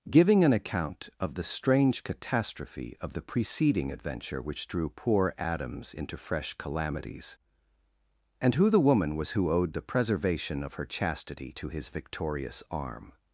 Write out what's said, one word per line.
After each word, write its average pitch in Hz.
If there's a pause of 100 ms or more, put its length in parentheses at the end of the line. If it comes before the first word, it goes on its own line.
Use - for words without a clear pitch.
Giving 175
an 151
account 90 (100)
of 80
the 90
strange 135
catastrophe -
of 76
the 82
preceding 98
adventure, 65
which 73
drew 82
poor 95
Adams 65
into 76
fresh -
calamities; 73 (1040)
and 127
who 196
the 208
woman 110
was 78
who 90
owed 85
the 78
preservation 90
of 69
her 71
chastity 73
to -
his 73
victorious 73
arm. 62 (220)